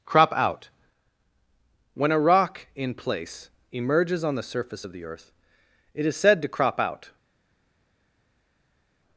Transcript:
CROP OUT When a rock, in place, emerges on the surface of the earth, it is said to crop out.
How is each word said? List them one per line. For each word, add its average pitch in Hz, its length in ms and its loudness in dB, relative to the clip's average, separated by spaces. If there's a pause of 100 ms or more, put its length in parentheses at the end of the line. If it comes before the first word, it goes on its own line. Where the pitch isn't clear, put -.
CROP 160 280 6
OUT 110 360 -2 (1200)
When 143 180 -2
a 156 80 2
rock, 170 560 2
in 131 200 -6
place, - 560 -8 (200)
emerges 156 520 0
on 147 120 -2
the 113 80 -4
surface - 420 -8
of 90 80 -12
the 87 100 -14
earth, 82 300 -14 (600)
it 147 120 -4
is 156 120 -2
said 196 260 4
to 147 60 -6
crop - 300 0
out. 95 320 -4 (2000)